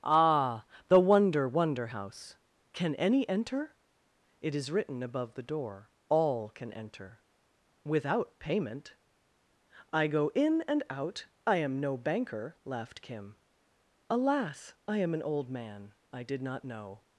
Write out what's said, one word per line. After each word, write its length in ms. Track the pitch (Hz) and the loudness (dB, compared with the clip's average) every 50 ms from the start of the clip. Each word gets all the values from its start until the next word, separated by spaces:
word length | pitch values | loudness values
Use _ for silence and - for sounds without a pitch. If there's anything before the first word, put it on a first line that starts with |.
| - | 2
"Ah! 600 | 139 156 160 165 160 156 147 135 127 117 110 - _ - - - | 4 6 6 6 6 6 4 2 0 -2 -6 -10 _ -20 -20 2
The 120 | _ 180 185 | _ 8 8
Wonder 480 | 180 185 202 202 202 190 156 147 135 | 10 10 8 8 8 6 4 2 0
Wonder 400 | 127 123 165 170 160 143 123 120 110 | 2 2 2 2 2 0 -2 -4 -6
House! 460 | 117 104 98 98 - - - - - _ _ _ _ _ _ _ - | -6 -8 -8 -10 -12 -16 -20 -20 -20 _ _ _ _ _ _ _ -6
Can 200 | - 180 165 143 | -4 -2 -2 0
any 300 | - - 196 247 277 254 | 0 2 2 4 2 2
enter?" 520 | - 185 202 226 - 262 269 302 - _ _ _ _ _ _ _ _ _ _ _ _ _ _ | 0 -2 -2 -2 -2 -4 -4 -6 -6 _ _ _ _ _ _ _ _ _ _ _ _ _ _
"It 120 | - 151 143 | -6 -4 -4
is 160 | 147 131 131 | -4 -4 -2
written 300 | 156 208 - - 139 123 | -2 -2 -2 -2 -6 -6
above 320 | 123 123 120 127 123 113 | -6 -6 -4 -6 -6 -6
the 100 | _ - | _ -12
door, 460 | 123 123 151 156 135 110 98 98 104 _ _ _ _ _ | -8 -6 -6 -4 -4 -6 -8 -12 -16 _ _ _ _ _
all 400 | 156 160 160 151 127 117 107 107 | 4 4 4 4 2 0 -4 -8
can 200 | _ - 131 120 - | _ -12 -12 -10 -10
enter." 480 | 113 110 107 - - 98 95 113 _ _ _ _ _ _ _ _ _ _ _ _ _ | -10 -12 -12 -14 -16 -16 -16 -18 _ _ _ _ _ _ _ _ _ _ _ _ _
"Without 560 | _ 147 156 151 139 139 190 247 - - _ _ | _ 0 0 0 0 0 0 0 -2 -4 _ _
payment?" 580 | - 156 156 214 156 107 113 143 - - - _ _ _ _ _ _ _ _ _ _ _ _ _ _ _ - - - _ | -4 -2 -2 0 -2 -4 -8 -12 -14 -16 -20 _ _ _ _ _ _ _ _ _ _ _ _ _ _ _ -20 -20 -12 _
"I 160 | - 156 156 | 0 0 0
go 220 | 151 151 151 147 180 - | 2 2 2 0 2 2
in 260 | 254 294 311 320 320 - - | 2 2 4 2 0 0 0
and 140 | 294 294 - - | -2 -2 -2 -4
out. 380 | 135 139 139 170 - - - _ _ _ _ | -6 -6 -6 -6 -6 -10 -14 _ _ _ _
I 100 | 226 202 | 2 2
am 240 | 175 151 139 131 135 | 2 2 0 -2 -2
no 160 | 143 139 135 | -2 -2 -4
banker," 600 | 127 120 151 165 226 254 - - 107 110 143 - _ | -2 -2 -2 -2 -2 -2 -4 -6 -8 -8 -10 -12 _
laughed 380 | _ 135 131 120 110 - - - | _ -8 -8 -8 -8 -10 -14 -20
Kim. 380 | - - 123 107 101 98 110 _ _ _ _ _ _ _ _ _ _ _ _ _ _ _ | -14 -12 -12 -12 -12 -14 -18 _ _ _ _ _ _ _ _ _ _ _ _ _ _ _
"Alas! 640 | 226 247 254 277 285 285 233 156 143 - - - - _ _ | -2 0 0 0 0 0 -2 -4 -8 -10 -16 -20 -20 _ _
I 120 | - 214 208 | -4 0 0
am 160 | 185 170 165 | 0 0 -2
an 80 | 160 | -2
old 260 | - 147 151 147 135 123 | -2 -2 -2 -2 -4 -4
man. 460 | 131 123 117 107 104 101 101 107 _ _ _ _ | -8 -8 -8 -10 -12 -14 -16 -18 _ _ _ _
I 100 | - 127 | -14 -12
did 200 | 123 113 139 131 | -6 -6 -6 -4
not 240 | 131 131 131 131 - | -4 -6 -6 -8 -8
know." 380 | 131 117 110 104 98 98 107 _ _ _ | -10 -10 -10 -10 -12 -14 -16 _ _ _